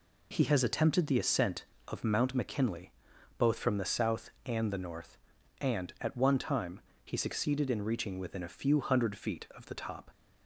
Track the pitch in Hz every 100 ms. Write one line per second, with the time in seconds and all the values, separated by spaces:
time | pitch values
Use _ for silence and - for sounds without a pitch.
0 | _ _ _ - 135 143 120 - 160 180
1 | 151 127 - - 113 90 - _ - -
2 | 113 107 131 127 101 - 123 85 90 _
3 | _ - - - 117 107 - 101 92 -
4 | 113 113 - - - 113 110 98 90 85
5 | - - _ _ _ _ 135 104 90 -
6 | 117 120 135 139 - 131 87 95 _ _
7 | - - 107 - - 143 135 110 104 117
8 | 104 95 92 95 87 - 135 147 - 127
9 | 113 101 - 85 - - - - - 82
10 | - _ _ _